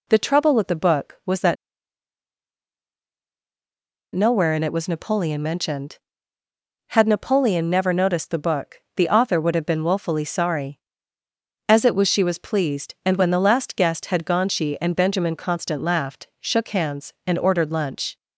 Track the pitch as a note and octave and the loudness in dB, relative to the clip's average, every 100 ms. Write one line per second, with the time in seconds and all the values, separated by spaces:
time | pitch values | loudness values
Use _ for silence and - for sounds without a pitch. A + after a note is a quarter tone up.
0 | _ A3 - C#4+ D4+ B3+ G3 D#3+ F3+ D3+ | _ 0 2 2 4 2 0 0 2 0
1 | - - - F#3 F3+ - _ _ _ _ | -2 -12 -6 0 0 -2 _ _ _ _
2 | _ _ _ _ _ _ _ _ _ _ | _ _ _ _ _ _ _ _ _ _
3 | _ _ _ _ _ _ _ _ _ _ | _ _ _ _ _ _ _ _ _ _
4 | _ F3+ G#3+ A#3 E3 D#3 D#3 E3 E3 E3 | _ 0 2 2 0 0 -2 -2 -4 -6
5 | - G#3+ E3 D3 D3+ E3+ - C#3+ C#3+ - | -2 -2 -2 -2 -4 -4 -4 -6 -8 -14
6 | _ _ _ _ _ _ _ _ _ A3+ | _ _ _ _ _ _ _ _ _ 2
7 | A3 G#3 - C4+ C4 F3+ E3 F3+ F#3 F3+ | 4 2 2 2 2 0 2 2 2 0
8 | F#3+ E3+ - D#3+ E3+ D3 - - _ - | 0 -2 -2 -2 -2 -2 -6 -18 _ -2
9 | E3+ A3 B3 E3+ E3 E3+ D#3 D#3+ D#3+ G3 | 2 2 2 0 0 0 -2 -2 0 -2
10 | - D#3 D3+ - F3 D#3+ C#3 C#3 _ _ | -2 -4 -2 -2 -2 -2 -6 -10 _ _
11 | _ _ _ _ _ _ - A3 A#3 - | _ _ _ _ _ _ 2 4 6 2
12 | G3 - F3 E3+ - G#3 E3 C#3+ - - | 0 2 0 -2 -4 -2 0 -4 -8 -4
13 | F#3+ F#3 F3 F3+ G3 B3 - - F3 E3 | -2 2 2 4 2 2 -2 0 0 0
14 | - F3 D#3+ F3 F#3+ - D3+ D3 F3 F3 | -4 -4 0 0 0 -2 -2 -2 -2 2
15 | F#3+ G3 E3+ D#3+ - F3 - D3 D#3+ F3 | 0 0 -2 -2 -4 -4 -4 -4 -2 -2
16 | C3+ - - _ - A3+ A3+ G3 D#3 C#3+ | -4 -10 -20 _ -2 -2 -2 -2 -2 -4
17 | - _ - E3+ F#3+ F3 D3+ D#3+ C#3+ - | -12 _ -2 0 2 2 0 -2 -4 -6
18 | - - _ | -10 -10 _